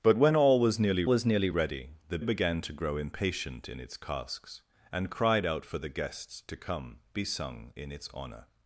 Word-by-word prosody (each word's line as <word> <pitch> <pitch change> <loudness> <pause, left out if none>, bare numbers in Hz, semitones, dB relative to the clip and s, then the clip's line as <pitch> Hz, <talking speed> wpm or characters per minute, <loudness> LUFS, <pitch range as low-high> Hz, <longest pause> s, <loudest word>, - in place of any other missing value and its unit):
But 110 - +7
when 155 +2 +7
all 140 -4 +8
was 115 -2 +3
nearly 95 -4 +3
was 120 -1 +4
nearly 100 -4 +3
ready 75 -5 -2 0.2
the 85 - -3
began 100 -8 +1
to - - -7
grow 75 - -3
impatient 75 -2 -4
in 60 - -10
its 65 0 -11
casks, - - -8 0.3
and 95 0 -3
cried 110 -3 +3
out 80 -2 -2
for - - -6
the - - -7
guests - - -7
to - - -10
come 65 -3 -8
be 100 - -2
sung 80 -11 -6
in 70 0 -10
its 70 0 -10
honour. - - -12
95 Hz, 200 wpm, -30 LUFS, 75-110 Hz, 0.3 s, all